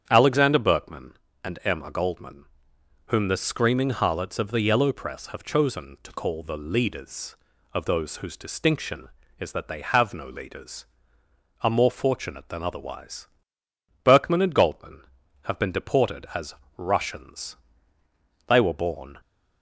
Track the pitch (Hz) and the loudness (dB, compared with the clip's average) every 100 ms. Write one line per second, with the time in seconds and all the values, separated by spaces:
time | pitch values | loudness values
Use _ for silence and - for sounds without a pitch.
0 | _ 113 135 127 139 147 104 80 - 73 | _ 6 6 6 4 4 4 2 0 -16
1 | 64 _ _ _ 95 85 104 85 71 78 | -18 _ _ _ -12 -6 -2 -2 -4 -2
2 | 90 85 - 71 - _ _ _ _ _ | -2 -4 -14 -18 -20 _ _ _ _ _
3 | - 113 98 95 - - 117 127 135 - | -2 0 0 -2 -4 0 2 2 -2 0
4 | 95 82 95 - 104 113 107 110 139 - | 0 0 -4 -4 -4 0 2 2 2 -2
5 | - 67 - - - 151 143 92 69 69 | -10 -12 -12 -14 -2 0 0 -4 -14 -18
6 | - - 92 80 80 76 76 110 113 73 | -14 -6 -4 -4 -8 -8 -2 0 0 -4
7 | 67 - - - _ _ _ 92 85 85 | -12 -14 -14 -16 _ _ _ -4 0 -2
8 | 76 - 87 - - - 160 156 - 73 | -2 -8 -12 -12 -14 -2 -2 -2 -6 -10
9 | 64 - _ _ 92 92 - 78 - 123 | -14 -20 _ _ -8 -8 -8 -12 0 2
10 | 110 87 67 65 67 69 - - - _ | 2 -4 -12 -14 -14 -16 -16 -18 -20 _
11 | _ _ _ _ _ _ 113 113 123 - | _ _ _ _ _ _ 0 4 4 4
12 | 135 127 - 69 - 85 87 - 67 64 | -2 -2 -6 -12 -10 -6 -4 -6 -12 -12
13 | - - - _ _ _ _ _ _ _ | -14 -18 -18 _ _ _ _ _ _ _
14 | - 135 - 170 190 131 85 - - - | 6 6 6 0 2 4 4 2 -18 -20
15 | _ _ _ _ - 107 98 85 - 139 | _ _ _ _ -8 -4 -2 -2 0 2
16 | 117 67 - 87 78 - _ - 90 98 | 2 -2 -8 -8 -10 -16 _ -10 0 0
17 | - 82 67 - - - _ _ _ _ | 0 -12 -16 -16 -16 -16 _ _ _ _
18 | _ _ _ _ _ 123 95 78 87 78 | _ _ _ _ _ 4 4 0 -4 -4
19 | 67 69 _ _ _ _ | -14 -18 _ _ _ _